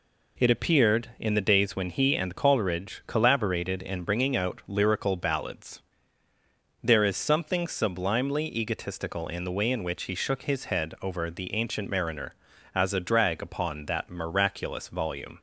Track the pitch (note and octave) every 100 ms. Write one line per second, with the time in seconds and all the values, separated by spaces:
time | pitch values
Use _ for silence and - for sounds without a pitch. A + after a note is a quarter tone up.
0 | _ _ _ - A#2+ A#2 - D#3+ A2+ A2+
1 | A#2+ - A2 G#2 G2+ G2 G2+ - F2+ G#2+
2 | C3+ C3 F#2 - C#3+ C3+ F#2+ E2+ F#2+ -
3 | - A2+ A#2+ C3+ G#2 F2 E2+ F#2 - F#2
4 | F2 G#2+ C3+ A#2+ F#2 - - G2 G#2 G#2+
5 | G2+ F#2 E2+ D#2 A#1+ - - - _ _
6 | _ _ _ _ _ _ _ _ A#2 A2
7 | G#2 - - D#3 - F3+ E3+ - G#2 F2+
8 | F#2+ A2+ C#3 C#3+ D#3 A2+ A2 A2 - -
9 | - F2 E2 F2 F2+ F#2 A2 B2+ F2+ F2+
10 | - G2 - C3+ - C#3 - F#2 D#2+ -
11 | F#2+ F2 E2 E2+ F#2 G#2+ A2+ - G2+ F#2+
12 | E2+ D2+ C2+ - _ - - F#2 F#2+ F#2+
13 | F2+ A2+ G2 E2 E2 - F2 D2+ D2+ E2
14 | - F2 E2 F#2 G2 - D#2+ C#2 - F2+
15 | D#2+ C#2+ - C2